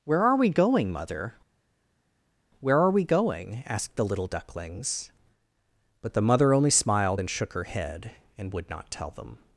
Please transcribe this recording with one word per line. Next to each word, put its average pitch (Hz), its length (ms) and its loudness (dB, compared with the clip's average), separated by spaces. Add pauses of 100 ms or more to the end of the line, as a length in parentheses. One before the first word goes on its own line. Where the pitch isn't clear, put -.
"Where 160 200 2
are 247 120 4
we 262 140 4
going, 175 420 2
mother? 85 440 -8 (1200)
Where 135 180 2
are 180 120 6
we 196 140 4
going?" 123 640 0
asked - 300 -6
the 117 80 0
little 95 240 -2
ducklings. 85 840 -8 (920)
But 110 120 -8
the 104 80 2
mother 131 320 4
only 143 160 4
smiled 101 500 2
and 92 120 -6
shook - 240 -6
her 87 100 -6
head 87 480 -8 (260)
and 98 140 -8
would 85 180 -8
not - 220 -12
tell 78 200 -8
them. - 280 -16 (160)